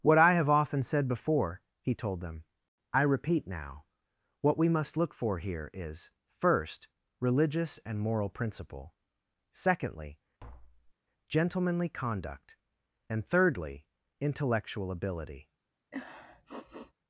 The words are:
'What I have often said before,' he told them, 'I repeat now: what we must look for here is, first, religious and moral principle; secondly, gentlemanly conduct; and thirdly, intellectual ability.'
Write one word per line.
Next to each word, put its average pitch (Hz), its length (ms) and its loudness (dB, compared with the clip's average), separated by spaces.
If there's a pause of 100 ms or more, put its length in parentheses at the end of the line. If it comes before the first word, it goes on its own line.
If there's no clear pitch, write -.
'What 156 140 8
I 165 160 8
have 165 160 4
often 147 320 4
said 143 260 2
before,' 120 540 0 (180)
he 127 140 -2
told 95 280 -4
them, 80 220 -10 (480)
'I 135 120 4
repeat 147 420 2
now: 73 400 -10 (560)
what 147 160 2
we 165 100 4
must 160 300 0
look 160 160 0
for 104 240 -2
here 82 380 -6
is, 82 340 -8 (180)
first, 123 600 -2 (320)
religious 151 600 0
and 107 200 -6
moral 107 300 0
principle; 82 680 -8 (560)
secondly, 80 680 -2 (1120)
gentlemanly 170 600 0
conduct; 92 680 -6 (540)
and 110 160 -2
thirdly, 92 600 0 (360)
intellectual 117 720 -2
ability.' 82 580 -6 (1600)